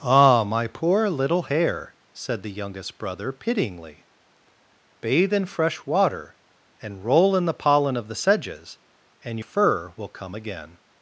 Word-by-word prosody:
"Ah, 130 -2 +7
my 115 +3 -1
poor 185 - +1
little 165 +4 0
Hare!' 165 +3 -1 0.2
said - - -6
the 110 - -8
youngest 100 -1 -9
brother 95 +8 -6
pityingly. 105 - -5 0.9
"Bathe 190 +3 +2
in 200 -2 +1
fresh 165 -4 -2
water, - - 0 0.4
and 100 -2 -12
roll 175 +10 +5
in 185 -2 +1
the 165 - 0
pollen 145 -3 +2
of 120 -3 -5
the 110 - -9
sedges, 115 - -1 0.4
and 115 -1 -7
fur 110 - 0
will 100 -2 -10
come 95 -2 -13
again." 85 -6 -10
125 Hz, 145 wpm, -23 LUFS, 100-170 Hz, 0.9 s, Ah